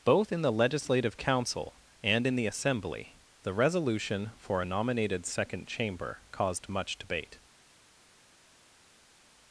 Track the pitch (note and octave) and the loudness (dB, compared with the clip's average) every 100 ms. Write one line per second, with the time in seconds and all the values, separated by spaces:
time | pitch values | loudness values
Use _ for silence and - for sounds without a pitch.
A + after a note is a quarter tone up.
0 | - E3 G#3+ E3+ D3+ A2 B2 D3 - B2+ | 6 4 4 0 2 4 4 2 2 2
1 | A#2+ - - C3 A#2+ - - - - - | 2 -2 0 2 0 -4 -8 -12 -20 -4
2 | G#2 A2+ B2+ B2+ G#2+ - C#3 B2 E2+ A1+ | 2 2 2 0 -2 0 0 0 -4 -8
3 | - - - - G2+ F#2+ C#3 F3+ C#3+ G#2+ | -10 -20 -20 -10 -4 2 2 4 0 0
4 | - G2 G#2 - - F#2+ F2+ F#2+ A#2+ A#2+ | -2 -4 -4 -10 -2 -2 0 0 0 0
5 | G#2+ F2+ - - G2+ F#2+ - - A2+ F2+ | 0 -2 -4 -4 -4 -6 -8 -4 -4 -2
6 | B1+ - - - G2 E2+ - G2 F2+ - | -8 -10 -14 -2 -2 -2 -4 -4 -4 -8
7 | - E2+ - - _ _ _ - _ _ | -6 -6 -6 -20 _ _ _ -20 _ _
8 | _ - _ - _ - _ - _ _ | _ -20 _ -20 _ -20 _ -20 _ _
9 | _ _ _ _ _ | _ _ _ _ _